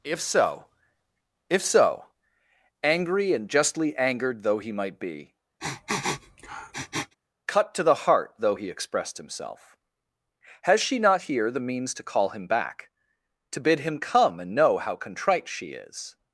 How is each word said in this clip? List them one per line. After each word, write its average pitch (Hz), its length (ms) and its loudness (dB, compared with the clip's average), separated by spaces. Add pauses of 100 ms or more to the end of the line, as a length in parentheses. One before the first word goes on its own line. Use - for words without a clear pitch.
If 160 160 -4
so, 92 480 0 (800)
if 190 120 2
so, 117 440 4 (800)
angry 180 500 2
and 110 160 -2
justly 147 460 0
angered 127 480 -2
though 107 160 2
he 107 140 -8
might 98 260 -6
be, 76 360 -10 (2250)
cut 208 280 0
to 185 80 -2
the 156 120 6
heart 131 420 0
though 104 180 2
he 98 160 -6
expressed - 480 -6
himself, - 580 -14 (880)
has 214 180 6
she 254 180 -2
not 190 240 4
here 120 260 0
the 127 100 -4
means 127 360 -6
to - 80 -14
call 98 260 0
him 98 180 -10
back? 98 420 -4 (640)
to - 80 -8
bid 147 200 4
him 151 200 -6
come 147 400 4
and 90 160 -8
know 131 220 4
how 92 180 -4
contrite 151 520 -2
she - 260 -10
is? - 440 -14 (180)